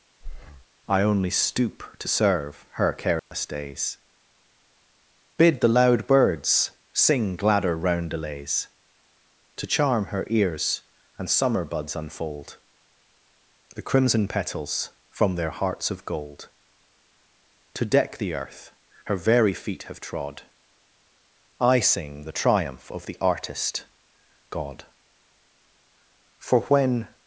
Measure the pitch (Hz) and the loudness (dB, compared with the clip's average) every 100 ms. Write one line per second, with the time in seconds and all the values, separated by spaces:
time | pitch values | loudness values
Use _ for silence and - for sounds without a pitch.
0 | _ _ - - - - - _ - 98 | _ _ -10 -10 -14 -20 -20 _ -2 2
1 | 104 101 92 - - - 120 - - - | 4 2 0 0 -2 0 -2 -2 -18 -10
2 | - - 104 87 73 - - - 92 - | -4 2 2 2 -2 -12 -14 0 0 2
3 | 95 82 _ - - 73 71 69 - - | 0 -2 _ -10 -6 -6 -8 -8 -8 -8
4 | _ _ _ _ _ _ _ _ _ _ | _ _ _ _ _ _ _ _ _ _
5 | _ _ _ - 170 131 117 120 127 120 | _ _ _ 4 4 6 4 6 6 4
6 | 110 135 117 80 - - - _ _ - | 4 6 6 2 -2 -2 -2 _ _ -2
7 | - 135 104 90 104 101 92 82 90 87 | 0 2 0 0 2 2 2 0 0 0
8 | 85 78 78 71 71 - - _ _ _ | -2 -4 -6 -8 -6 -6 -6 _ _ _
9 | _ _ _ _ _ - 98 - 143 117 | _ _ _ _ _ -10 -4 0 2 2
10 | 101 98 - 113 98 78 - - _ _ | 0 -4 0 2 2 0 -4 -6 _ _
11 | _ - 90 - 131 107 78 78 76 82 | _ -10 -2 0 2 0 -2 -4 -4 -8
12 | 78 - 80 73 71 - _ _ _ _ | -8 -6 -6 -6 -12 -20 _ _ _ _
13 | _ _ _ _ _ _ _ - - 135 | _ _ _ _ _ _ _ -12 0 2
14 | 127 113 98 101 87 82 73 - - _ | 4 2 0 -2 -4 -6 -6 -8 -8 _
15 | _ - 101 87 80 - 95 - - 90 | _ 0 0 2 -4 -2 -4 -2 -6 -6
16 | - 82 73 71 - _ _ _ _ _ | -6 -6 -8 -14 -20 _ _ _ _ _
17 | _ _ _ _ _ _ _ - 110 135 | _ _ _ _ _ _ _ -4 2 2
18 | - - 98 76 67 - - _ _ - | 2 -4 -6 -4 -8 -14 -20 _ _ -18
19 | - 95 95 120 107 92 - 95 - - | -6 0 4 4 4 0 -6 -8 -10 -12
20 | - 82 71 71 - _ _ _ _ _ | -8 -8 -8 -10 -20 _ _ _ _ _
21 | _ _ _ _ _ _ 123 127 - 98 | _ _ _ _ _ _ 2 4 2 -2
22 | 73 73 73 - 127 104 78 64 - 87 | -6 -10 -10 -2 2 2 0 -8 -12 -10
23 | - 90 92 85 - - - - - _ | -10 -2 0 0 -6 -6 -6 -8 -14 _
24 | _ _ _ _ _ 85 71 67 - _ | _ _ _ _ _ -8 -8 -10 -20 _
25 | _ _ _ _ _ _ _ _ _ _ | _ _ _ _ _ _ _ _ _ _
26 | _ _ _ _ - 123 - 139 131 120 | _ _ _ _ 2 2 4 4 4 0
27 | 110 _ | -4 _